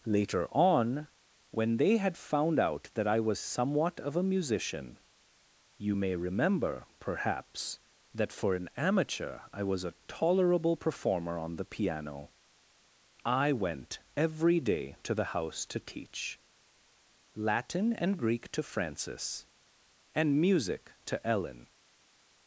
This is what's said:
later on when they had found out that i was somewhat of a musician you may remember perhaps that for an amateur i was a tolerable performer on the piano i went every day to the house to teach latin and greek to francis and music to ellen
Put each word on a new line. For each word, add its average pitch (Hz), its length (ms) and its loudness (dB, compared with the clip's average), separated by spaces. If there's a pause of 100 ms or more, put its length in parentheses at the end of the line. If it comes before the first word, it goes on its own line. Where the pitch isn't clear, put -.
later 104 460 2
on 147 560 2 (440)
when 113 260 2
they 180 200 4
had 196 200 0
found 151 420 2
out 80 360 0
that 104 120 2
i 110 120 4
was 110 200 0
somewhat 147 600 0
of 143 160 -6
a 175 80 2
musician 117 720 -2 (800)
you 101 180 0
may 98 200 2
remember 90 720 0 (160)
perhaps - 800 -4 (340)
that 110 200 0
for 98 200 2
an 90 220 -2
amateur 127 640 0 (140)
i 101 100 -4
was 95 220 0
a 85 80 -6 (140)
tolerable 175 680 2
performer 87 640 -2
on 82 180 -4
the 92 80 -4
piano 76 680 -4 (920)
i 135 280 2
went 85 480 -2 (160)
every 160 440 4
day 80 440 0
to 113 100 -2
the 101 220 0
house 80 300 -2
to - 140 -6
teach - 600 -10 (960)
latin 120 580 0
and 185 240 0
greek 117 340 0
to 156 120 -2
francis - 800 -6 (720)
and 151 260 4
music 139 520 0 (120)
to - 200 -4
ellen 78 420 -2 (800)